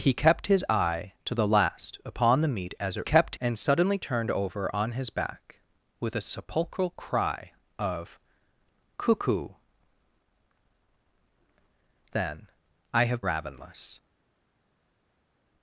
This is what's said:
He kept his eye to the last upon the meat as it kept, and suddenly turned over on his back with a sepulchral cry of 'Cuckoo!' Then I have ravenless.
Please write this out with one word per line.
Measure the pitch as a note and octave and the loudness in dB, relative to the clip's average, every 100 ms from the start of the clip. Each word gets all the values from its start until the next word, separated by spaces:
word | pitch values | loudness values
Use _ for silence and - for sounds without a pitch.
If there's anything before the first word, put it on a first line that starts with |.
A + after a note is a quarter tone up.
He | C#3 | 2
kept | B2 D#3+ E3+ - | 4 4 4 2
his | G3 - | 2 4
eye | G#2+ F2 E2+ F2+ _ | 2 2 -2 -6 _
to | - | -6
the | A2+ G#2 | 0 4
last | G#2+ F2+ - - - | 4 4 -2 -8 -8
upon | - - A#2 C3+ | -14 0 2 4
the | D#3 | 2
meat | A2 F2+ - | -2 -6 -4
as | G2 G2+ | -4 -4
it | |
kept, | - D#3+ - - | 2 2 2 -4
and | B2 A#2 | -2 4
suddenly | - C#3+ F#3 G3+ | 4 4 2 0
turned | - A#2+ A2 | -2 -2 0
over | - G2 G2+ F#2+ G2+ | 0 -2 -2 -2 -2
on | A2+ | -2
his | A#2 C3 | -2 -4
back | - E2+ - - - _ _ _ _ | -2 -4 -6 -20 -20 _ _ _ _
with | A2+ A2 | -4 -2
a | |
sepulchral | - - - D#3 E3+ - F3+ | -2 -4 -2 -4 -2 -2 -4
cry | - - A#2+ F2 - - _ _ - | -4 -2 0 0 -4 -10 _ _ -4
of | G2 F2 E2+ - _ _ _ _ _ _ _ - | -4 -2 -8 -18 _ _ _ _ _ _ _ -4
'Cuckoo!' | - A3 - G2 D2 - _ _ _ _ _ _ _ _ _ _ _ _ _ _ _ _ _ _ _ _ _ _ _ _ _ | 0 2 2 -2 -4 -16 _ _ _ _ _ _ _ _ _ _ _ _ _ _ _ _ _ _ _ _ _ _ _ _ _
Then | A2 E2+ D#2+ - _ _ _ _ | -4 -4 -6 -16 _ _ _ _
I | A#2 | 0
have | A#2+ B2 | 0 0
ravenless. | F#2+ D#2+ D2 B1+ - - - - _ _ _ _ _ _ _ _ _ _ _ _ _ _ _ _ | -2 -4 -6 -12 -16 -10 -10 -10 _ _ _ _ _ _ _ _ _ _ _ _ _ _ _ _